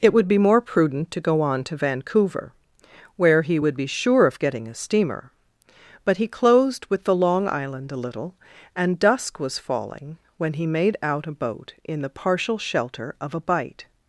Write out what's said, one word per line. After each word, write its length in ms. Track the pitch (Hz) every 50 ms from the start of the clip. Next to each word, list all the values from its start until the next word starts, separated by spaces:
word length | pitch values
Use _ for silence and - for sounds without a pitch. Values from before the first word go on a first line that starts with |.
It 120 | - 214 190
would 140 | 226 202
be 120 | 180 208 202
more 220 | 202 196 220 240
prudent 500 | 240 - - 175 160 151 131 143 160 _
to 100 | - 175
go 200 | 160 170 160 156
on 220 | 151 143 131 131 127
to 120 | - 165
Vancouver, 760 | 143 147 139 131 127 - - - 214 202 185 - - - - _ _ _ _ _ _ _ _ - - - - _
where 260 | - 180 165 156 160 156
he 160 | 147 175
would 180 | 151 147 151 139
be 100 | 123 135
sure 400 | 135 - - - 247 254 262 196
of 140 | 135 - -
getting 260 | - 143 127 113 113
a 60 | 113 113
steamer, 580 | - - - - 214 202 143 107 - - 131 _ _ _ _ _ _ _ _ _ _ - - - - _
but 100 | - 190
he 120 | 190 226
closed 580 | 214 - - 254 240 240 247 269 269 247 - -
with 180 | _ 202 190 _
the 120 | - 190
long 340 | 180 180 175 180 185 202 -
island 420 | - 147 139 139 135 131 135 139
a 60 | 143
little, 360 | 127 120 123 117 110 139 180 _ _ _ - - - - _ _
and 260 | 180 180 180 180 170
dusk 400 | 208 208 247 262 - - - -
was 200 | 147 131 - -
falling 580 | - - 131 117 104 107 - - 135 143 160 - _ _ _
when 160 | _ 170 156 147
he 120 | 151 165
made 300 | 160 160 160 175 214 208 -
out 260 | - 151 143 147 147
a 40 | 165
boat 420 | 151 _ 135 117 107 - - - - _ _
in 160 | - 160 151
the 100 | 139 135
partial 480 | _ - - 190 185 175 - - 226
shelter 580 | 208 - - - - 117 127 - - 113 139 - _
of 140 | 135 147 160
a 80 | 165
bight. 440 | - - 180 165 123 - - - - _ _ _ _